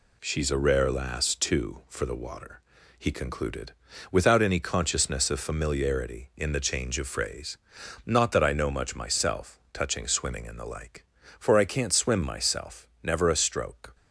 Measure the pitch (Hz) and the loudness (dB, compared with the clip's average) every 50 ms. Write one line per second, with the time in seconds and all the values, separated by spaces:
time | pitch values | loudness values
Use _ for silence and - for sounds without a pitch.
0 | _ _ _ _ - - - 78 71 69 71 69 69 71 67 67 65 65 65 65 | _ _ _ _ -8 -6 -4 -2 -2 0 0 4 4 4 6 6 4 2 0 -2
1 | 65 62 60 64 - - - - - - - 69 58 50 50 - - _ - - | -4 -4 -4 -2 -2 -2 0 -2 0 0 2 0 0 -2 -10 -14 -20 _ -6 -6
2 | 71 62 60 58 60 - - - - - - - _ _ _ - - - _ _ | -4 -4 -4 -8 -8 -10 -12 -12 -14 -18 -20 -20 _ _ _ -20 -20 -20 _ _
3 | - - - - - 64 - - 65 60 - 52 53 - - _ _ _ - - | -4 -4 -2 -2 -8 -8 -6 -6 -6 -6 -6 -8 -12 -12 -16 _ _ _ -18 -18
4 | - - - 92 87 117 117 113 110 98 92 87 - - - 92 82 - - 78 | -14 2 2 6 6 8 6 6 6 4 2 0 0 0 0 0 0 0 0 0
5 | - - 67 67 - - 73 71 - - 78 78 78 76 73 69 67 69 67 64 | 0 0 0 -2 0 0 -2 -4 -2 -4 -2 0 0 0 0 0 2 0 0 0
6 | 60 57 58 60 64 - _ - 73 76 73 69 69 - - 67 64 64 64 - | -2 -6 -10 -14 -16 -18 _ -6 -4 -4 -2 -2 -2 -2 -4 -4 -6 -4 -6 -6
7 | 65 - - - 57 50 - - - - - _ _ _ - - - - - - | -6 -6 -4 -4 -4 -4 -6 -12 -12 -12 -12 _ _ _ -20 -18 -16 -16 -16 -14
8 | - - 117 120 117 110 - 90 76 73 71 73 73 71 69 65 65 - - 60 | -4 2 4 4 4 6 4 4 4 4 2 2 0 0 0 -4 -4 -6 -6 -10
9 | 58 - - - - 76 53 - - - - _ _ _ - - 73 71 - 64 | -6 -4 -2 0 0 0 -2 -4 -10 -16 -20 _ _ _ -6 -6 -4 -4 -4 -6
10 | 58 - - - - 67 58 57 58 57 57 58 57 58 58 57 57 - _ - | -2 -2 -2 -2 -2 -4 -6 -8 -10 -12 -12 -10 -10 -10 -10 -10 -14 -16 _ -20
11 | _ _ _ _ - - - _ - - 110 104 104 92 - 135 123 95 - - | _ _ _ _ -20 -20 -20 _ 4 6 6 8 6 4 2 -2 0 2 2 2
12 | - 127 117 98 76 62 53 - - - - - 50 - - - - _ _ _ | 4 4 2 2 2 -2 -2 -2 -2 -2 -2 -2 -6 -10 -16 -20 -20 _ _ _
13 | - 82 82 78 87 85 78 - - - - 67 57 50 - _ - - - _ | -2 -2 2 4 4 4 4 4 0 0 0 -4 -6 -6 -12 _ -20 -20 -20 _
14 | _ _ | _ _